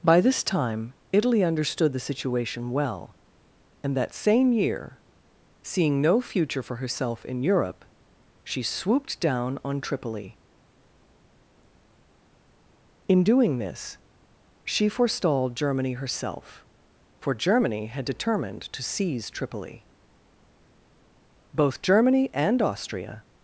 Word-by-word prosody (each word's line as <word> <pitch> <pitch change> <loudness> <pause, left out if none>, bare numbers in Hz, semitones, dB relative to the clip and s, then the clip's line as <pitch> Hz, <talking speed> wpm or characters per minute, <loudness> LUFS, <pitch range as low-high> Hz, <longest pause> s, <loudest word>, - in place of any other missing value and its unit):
By 170 0 +8
this 255 +7 +4
time 120 - -2 0.2
Italy 215 +1 +4
understood 155 -2 +1
the 130 - -3
situation 125 -3 -3
well, 140 -2 -3 0.7
and 140 -1 -1
that 130 - -2
same 245 +4 +4
year, 225 -4 -1 0.6
seeing 150 -6 +1
no 175 - +5
future 160 - -2
for 125 - -8
herself 120 -2 -4
in 125 0 -5
Europe, 185 +3 +1 0.6
she 125 - -4
swooped 230 - 0
down 130 -4 -1
on 140 0 -3
Tripoli. 115 -8 -7 2.7
In 185 -1 +6
doing 225 - +4
this 95 -6 -8 0.6
she 210 0 +2
forestalled 170 - +1
Germany 130 -1 -1
herself, 125 0 -6 0.5
for 135 - -2
Germany 115 - +2
had 125 +3 -7
determined 135 - -2
to - - -7
seize 135 - -2
Tripoli. - - -9 1.7
Both 140 -4 +1
Germany 255 +7 +5
and 240 +4 +2
Austria - - -4
140 Hz, 110 wpm, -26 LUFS, 125-200 Hz, 2.7 s, By